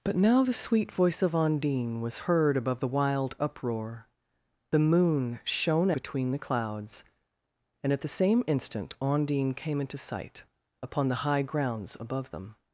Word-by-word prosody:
But 200 - -1
now 225 +8 +6
the 255 -1 +1
sweet 225 -3 +1
voice 180 -1 +2
of 180 -3 +2
Undine 145 -7 0
was 115 +1 -5
heard 155 -5 +4
above 130 -1 -1
the 130 - -1
wild 135 0 0
uproar; 115 -5 -5 0.6
the 155 - +4
moon 155 -7 +3
shone 170 +3 +2
between 130 -2 -3
the 140 - -2
clouds, 110 -5 -4 0.8
and 140 0 +1
at 140 - 0
the 155 - -5
same 210 - +3
instant 125 -8 -2
Undine 140 -1 +1
came 145 +1 -4
into 140 0 -4
sight, - - -8 0.4
upon 140 -2 -2
the 130 +3 -2
high 145 -1 +2
grounds 130 - -3
above 130 +3 -6
them. 100 +4 -12
140 Hz, 160 wpm, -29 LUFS, 125-160 Hz, 0.8 s, now